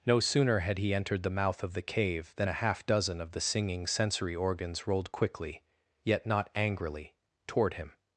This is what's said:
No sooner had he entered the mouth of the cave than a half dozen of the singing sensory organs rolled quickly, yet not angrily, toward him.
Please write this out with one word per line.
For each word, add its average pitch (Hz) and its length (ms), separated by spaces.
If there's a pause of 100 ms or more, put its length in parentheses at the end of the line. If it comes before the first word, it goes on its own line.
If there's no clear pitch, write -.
No 120 140
sooner 123 400
had 95 200
he 101 140
entered 98 300
the 95 60
mouth 95 340
of 90 100
the 92 80
cave 87 540
than 101 140
a 90 60
half 104 320
dozen 95 340
of 85 140
the 82 80
singing 92 440
sensory 98 500
organs 90 520
rolled 95 240
quickly, - 540 (400)
yet 107 220
not 104 280
angrily, 90 640 (320)
toward 104 260
him. 78 200 (220)